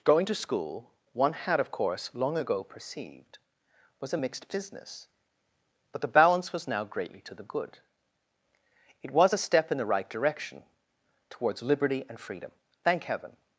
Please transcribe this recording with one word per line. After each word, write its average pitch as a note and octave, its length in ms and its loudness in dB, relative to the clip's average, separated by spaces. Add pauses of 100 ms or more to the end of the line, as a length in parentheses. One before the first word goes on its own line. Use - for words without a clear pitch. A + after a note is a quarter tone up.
Going D#3+ 220 6
to G#3+ 100 -2
school, F#2 540 -6 (240)
one C#3 200 2
had, E3 260 -2
of C3 100 -2
course, F#2+ 460 -4
long C3 200 -2
ago A2+ 280 -2
perceived, - 760 -16 (640)
was C3+ 140 -6
a F3 40 -2
mixed C3 340 -6
business; - 600 -10 (800)
but - 100 -6
the B2+ 140 -4
balance F3 380 8
was D#3+ 160 -6
now G#2+ 160 0
greatly G2 400 -6
to - 100 -14
the G#2 80 -16
good. - 360 -8 (1200)
It C3+ 80 -10
was F3+ 240 6
a G3+ 60 0
step E3 340 2
in D3 60 2
the B2 80 0
right G2+ 240 0
direction C3 540 -4 (680)
towards A2+ 340 -2
liberty C3+ 460 0
and A#2 100 -14
freedom. - 320 -12 (320)
Thank E3+ 220 2
Heaven! F#2+ 320 -6 (220)